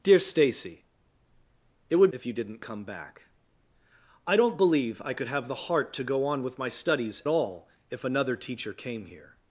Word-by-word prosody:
"Dear 195 -1 +9
Stacy, 160 - +2 1.1
it 165 - +5
would 190 +1 +8
if 125 - -11
you 120 - -4
didn't 115 -1 -8
come 105 -2 -10
back. - - -13 1.0
I 200 - +4
don't 235 0 +5
believe 150 - +2
I 130 - -3
could 135 -1 -5
have 140 -2 -3
the - - -6
heart 170 - 0
to 135 - 0
go 135 +1 0
on 145 -1 -1
with 130 0 -7
my 130 -2 -3
studies 110 -2 0
all 100 - -1 0.2
if - - -10
another 130 -1 0
teacher 125 -1 -6
came 115 -6 -9
here." 90 +1 -21
130 Hz, 185 wpm, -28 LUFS, 115-155 Hz, 1.1 s, Dear